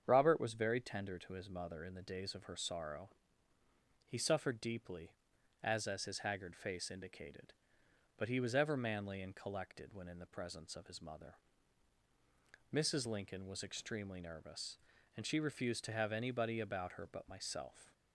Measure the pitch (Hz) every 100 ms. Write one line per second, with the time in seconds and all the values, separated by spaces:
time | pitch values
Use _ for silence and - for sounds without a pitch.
0 | - 127 151 160 120 110 110 123 - 101
1 | 98 90 - 95 95 90 87 80 87 92
2 | 92 92 98 95 95 87 - 87 78 76
3 | 98 - _ _ _ _ _ _ _ _
4 | _ 123 - 156 147 113 117 117 - 87
5 | 82 _ _ _ _ _ 110 110 107 98
6 | - 98 107 101 92 85 104 90 - 95
7 | 92 - 76 71 - - _ _ _ _
8 | _ - 110 127 123 127 151 139 117 104
9 | 101 98 95 95 98 98 92 - 71 95
10 | 90 87 87 - 87 82 82 - - 87
11 | 82 78 73 - _ _ _ _ _ _
12 | _ _ _ _ _ - _ 139 156 151
13 | 117 104 95 95 95 98 98 - - 113
14 | 98 92 85 80 78 78 - - - -
15 | - - 110 156 151 - 123 113 - 110
16 | 107 110 123 123 113 113 104 98 90 -
17 | - 95 - 95 - - 65 - - _
18 | _